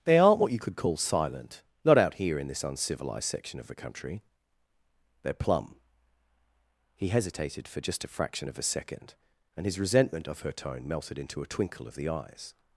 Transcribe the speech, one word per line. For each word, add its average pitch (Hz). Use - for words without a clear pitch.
They 165
aren't 202
what 196
you 117
could 98
call 82
silent 65
not 151
out 90
here 85
in 69
this 67
uncivilized 67
section -
of 58
the -
country. 67
They're 67
plumb" -
He 98
hesitated 87
for -
just -
a -
fraction -
of 65
a -
second, -
and 87
his 95
resentment 98
of -
her 73
tone 65
melted 73
into 71
a 69
twinkle -
of -
the 73
eyes. -